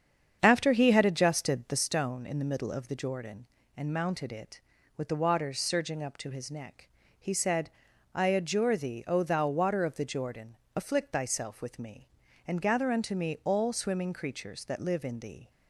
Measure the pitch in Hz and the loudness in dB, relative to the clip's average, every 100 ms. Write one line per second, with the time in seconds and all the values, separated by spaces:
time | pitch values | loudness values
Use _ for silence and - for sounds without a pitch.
0 | _ _ _ _ 214 240 277 233 254 214 | _ _ _ _ 6 8 4 6 8 8
1 | 202 165 175 - - 131 117 139 - 165 | 6 4 4 4 0 -2 -2 -2 0 0
2 | 131 127 120 143 139 139 117 131 123 135 | -2 -4 -6 -4 -2 -2 -2 -6 -6 -6
3 | 131 131 113 104 123 _ _ - 147 160 | -4 -6 -10 -14 -18 _ _ -8 -4 -2
4 | 175 180 135 110 - - _ _ _ - | -2 -4 -6 -10 -14 -20 _ _ _ -10
5 | 147 151 165 170 143 135 - 175 160 156 | -4 0 2 2 0 -4 -2 -2 -2 -6
6 | 147 - 143 135 127 147 127 - _ _ | -8 -8 -10 -10 -10 -10 -12 -18 _ _
7 | _ _ - 190 185 165 156 _ _ _ | _ _ -4 -2 2 0 -2 _ _ _
8 | _ - 185 190 165 196 240 208 139 117 | _ 0 2 2 0 0 2 0 -2 -6
9 | - 175 170 160 151 143 185 202 165 - | 0 0 2 2 2 2 2 2 -2 -2
10 | 139 139 127 117 113 113 _ - - 285 | -4 -2 -4 -8 -16 -20 _ -6 0 -2
11 | - 143 127 - 110 - 123 - 113 101 | 0 -4 -2 -4 -6 -8 -10 -10 -14 -14
12 | - _ _ - - 175 202 240 262 233 | -20 _ _ -14 -6 0 2 2 2 0
13 | 220 190 165 156 196 202 233 240 - 185 | 0 -2 -2 -2 0 2 2 -2 -2 -2
14 | 180 180 147 - 196 208 - 131 180 170 | -2 -4 -8 -8 -12 -14 -8 -4 -2 -2
15 | 135 117 110 76 - _ | -4 -8 -10 -14 -20 _